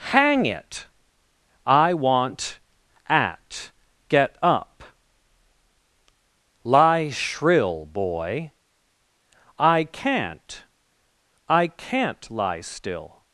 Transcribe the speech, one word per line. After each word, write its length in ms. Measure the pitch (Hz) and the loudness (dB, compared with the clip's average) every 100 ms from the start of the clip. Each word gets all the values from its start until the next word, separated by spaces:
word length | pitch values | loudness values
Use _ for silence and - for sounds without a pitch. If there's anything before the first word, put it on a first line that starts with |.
| - | 2
Hang 360 | 269 285 285 | 2 2 0
it! 420 | 147 87 - - - _ _ _ _ _ _ _ | -2 -4 -12 -18 -18 _ _ _ _ _ _ _
I 280 | 127 139 165 | 2 4 4
want 640 | 170 131 131 127 - - - _ _ _ _ - | 2 0 0 -2 -6 -12 -12 _ _ _ _ 0
at 640 | 151 101 82 _ - - _ _ _ _ | 0 0 -6 _ -18 -18 _ _ _ _
get 280 | 147 135 _ | 2 2 _
up."" 400 | 180 131 - _ - _ _ _ _ _ _ _ _ _ _ _ _ _ _ _ _ _ | 0 0 -4 _ -20 _ _ _ _ _ _ _ _ _ _ _ _ _ _ _ _ _
Lie 460 | 113 135 160 165 156 | 2 4 6 2 -2
shrill, 760 | 123 - - 151 170 98 80 78 | -8 -8 -2 2 2 2 -4 -8
boy."" 680 | 90 95 85 85 127 160 _ _ _ _ _ _ _ _ _ _ - | -6 -4 -4 -6 -8 -10 _ _ _ _ _ _ _ _ _ _ 0
I 260 | 151 165 | 2 2
can't 800 | 160 - 269 240 95 80 - - _ _ _ _ _ _ _ _ - | -2 -6 -4 -2 -4 -10 -20 -20 _ _ _ _ _ _ _ _ 0
I 200 | 160 175 | 0 0
can't 600 | - - 262 208 - - | -6 -6 -4 -4 -6 -10
lie 320 | 113 98 85 | -4 -4 -4
still." 600 | - - 101 87 80 _ _ | -10 -12 -10 -10 -12 _ _